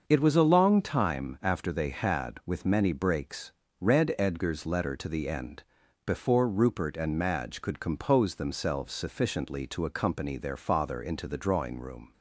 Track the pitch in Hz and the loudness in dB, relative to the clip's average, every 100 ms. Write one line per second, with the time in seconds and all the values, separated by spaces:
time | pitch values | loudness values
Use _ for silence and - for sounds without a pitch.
0 | _ 147 151 156 156 180 190 208 - 139 | _ 4 6 6 6 6 8 4 2 0
1 | 95 69 67 67 95 90 92 80 73 65 | 0 0 -6 -2 -2 0 -2 -2 -2 -2
2 | 104 78 60 - - 87 92 104 98 71 | 0 0 -4 -10 -6 -2 2 2 2 2
3 | 95 80 71 - - _ _ _ 95 143 | 0 0 -4 -14 -16 _ _ _ 2 4
4 | 160 - 98 82 87 78 80 87 71 69 | 2 0 0 0 -2 -2 -2 -2 -2 -4
5 | - 80 71 76 62 67 _ _ _ _ | -4 -4 -2 -4 -8 -12 _ _ _ _
6 | - 90 - 123 123 98 120 - 78 80 | -4 -2 2 2 2 4 2 2 -6 -2
7 | 80 78 92 80 58 - - 76 90 76 | -2 0 0 -2 -4 -8 -8 -6 -4 -4
8 | - 135 101 - 71 67 85 69 64 - | 2 2 2 -2 -6 -2 -2 -2 -6 -8
9 | 80 - 123 82 - 69 65 - 82 - | -8 -4 -4 -2 -6 -8 -6 -4 -4 -2
10 | 101 82 71 65 71 67 - 85 69 62 | -2 -2 -6 -6 -6 -6 -2 0 0 -4
11 | 64 82 71 71 98 90 64 62 64 62 | -6 -6 -6 -4 0 0 -2 -8 -10 -12
12 | 60 _ | -16 _